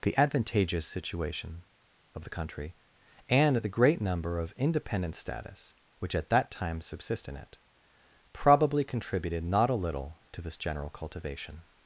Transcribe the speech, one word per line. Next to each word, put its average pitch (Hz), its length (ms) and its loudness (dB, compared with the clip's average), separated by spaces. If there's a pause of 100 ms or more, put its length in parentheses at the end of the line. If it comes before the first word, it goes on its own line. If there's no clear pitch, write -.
The - 160 2
advantageous 107 680 2
situation 82 760 -6 (520)
of 80 80 -10
the 80 60 -12
country, 78 460 -8 (540)
and 135 280 6
the 110 120 0
great 127 320 6
number 85 380 0
of 82 180 -4
independent 123 580 0
status - 600 -10 (240)
which - 160 -4
at 80 160 0
that 127 180 4
time 82 320 -4
subsist - 480 -6
in 69 80 -8
it, - 220 -16 (760)
probably 143 500 6
contributed 85 600 -2
not 101 260 4
a 131 60 0
little 78 420 -4 (140)
to - 100 -10
this 85 160 -8
general 73 320 -4
cultivation. 78 720 -10 (240)